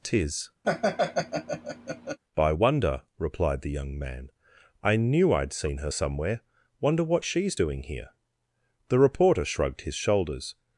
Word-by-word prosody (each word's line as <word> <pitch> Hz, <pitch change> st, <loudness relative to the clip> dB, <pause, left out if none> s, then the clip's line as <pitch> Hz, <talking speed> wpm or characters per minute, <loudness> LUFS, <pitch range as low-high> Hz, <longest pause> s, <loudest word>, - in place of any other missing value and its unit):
"'Tis, 75 Hz, +1 st, -1 dB, 1.8 s
by 75 Hz, 0 st, +3 dB
wonder!" 75 Hz, -, +3 dB, 0.2 s
replied -, -, -1 dB
the -, -, -6 dB
young 70 Hz, -1 st, -6 dB
man. 65 Hz, -3 st, -9 dB, 0.5 s
"I 105 Hz, +2 st, +4 dB
knew 150 Hz, +11 st, +4 dB
I'd 70 Hz, -3 st, 0 dB
seen 70 Hz, -2 st, -3 dB
her 75 Hz, 0 st, -5 dB
somewhere. 75 Hz, +12 st, -2 dB, 0.4 s
Wonder 160 Hz, +5 st, +3 dB
what 170 Hz, +1 st, +1 dB
she's 180 Hz, +2 st, 0 dB
doing 70 Hz, -4 st, -2 dB
here?" -, -, -10 dB, 0.8 s
The 125 Hz, -, +5 dB
reporter 160 Hz, +7 st, +6 dB
shrugged -, -, -2 dB
his -, -, -7 dB
shoulders. 85 Hz, -11 st, -1 dB
80 Hz, 130 wpm, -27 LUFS, -, 1.8 s, reporter